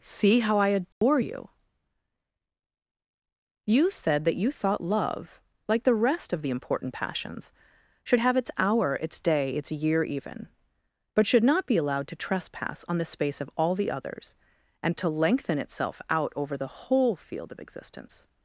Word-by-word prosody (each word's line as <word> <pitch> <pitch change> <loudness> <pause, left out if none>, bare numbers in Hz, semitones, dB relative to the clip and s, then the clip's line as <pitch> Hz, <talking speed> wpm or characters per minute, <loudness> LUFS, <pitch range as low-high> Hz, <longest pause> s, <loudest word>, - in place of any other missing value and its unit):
See 215 +3 +4
how 215 -2 +2
I 200 -1 +4
adore 205 +8 +2
you! 435 - -3 2.2
You 285 - +5
said 150 - 0
that 165 - +2
you 225 +9 +1
thought 200 -6 -1
love, 205 +5 -3 0.3
like 220 +2 +1
the 245 -4 +4
rest 260 - 0
of 170 - -1
the 140 -3 -3
important 125 0 -4
passions, - - -6 0.5
should 245 -2 +4
have 250 +2 +3
its 255 - -1
hour, 195 -9 +2
its 160 0 -5
day, 150 -6 +1
its 145 +3 -5
year 155 +1 +1
even, 140 -3 -8 0.7
but 215 0 +5
should 235 +1 +5
not 300 +9 +4
be 235 - +2
allowed 140 -2 -1
to 170 - -10
trespass 190 +2 -5
on 175 0 -1
the 165 - -1
space 145 -2 -3
of 145 - -7
all 165 +3 +2
the 205 +1 -1
others, - - -8 0.5
and 165 +1 +1
to 175 - 0
lengthen 160 - +1
itself - - -5
out 160 -2 0
over 145 -1 -4
the 135 - -10
whole 255 -5 +4
field - - -11
of - - -14
existence. - - -16
185 Hz, 170 wpm, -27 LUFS, 155-235 Hz, 2.2 s, You